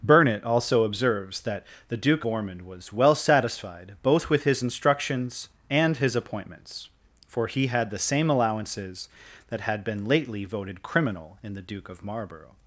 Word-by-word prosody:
Burnet 150 Hz, -9 st, +7 dB
also 120 Hz, 0 st, +3 dB
observes 105 Hz, -3 st, -1 dB
that -, -, -6 dB, 0.3 s
the 120 Hz, -, -4 dB
Duke 145 Hz, +2 st, +2 dB
Ormond 105 Hz, -5 st, -4 dB
was' 90 Hz, +1 st, -15 dB
well 135 Hz, +8 st, +6 dB
satisfied 115 Hz, -, +1 dB
both 155 Hz, +6 st, +3 dB
with 145 Hz, -1 st, +3 dB
his 135 Hz, -3 st, +2 dB
instructions 125 Hz, 0 st, -1 dB, 0.2 s
and 160 Hz, +3 st, +3 dB
his 135 Hz, -3 st, 0 dB
appointments; 120 Hz, -, -8 dB, 0.4 s
for 115 Hz, +5 st, -3 dB
he 135 Hz, 0 st, -1 dB
had 120 Hz, -3 st, -1 dB
the 105 Hz, -, -7 dB
same 150 Hz, +10 st, +2 dB
allowances 105 Hz, -7 st, -2 dB, 0.4 s
that -, -, -6 dB
had 105 Hz, -2 st, -3 dB
been 105 Hz, -2 st, -5 dB
lately 125 Hz, -9 st, 0 dB
voted 100 Hz, -2 st, -9 dB
criminal 100 Hz, -, -2 dB
in 105 Hz, -3 st, -11 dB
the 100 Hz, -, -11 dB
Duke 95 Hz, 0 st, -12 dB
of 90 Hz, 0 st, -17 dB
Marlborough.' 100 Hz, -7 st, -11 dB
115 Hz, 160 wpm, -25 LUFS, 100-135 Hz, 0.4 s, Burnet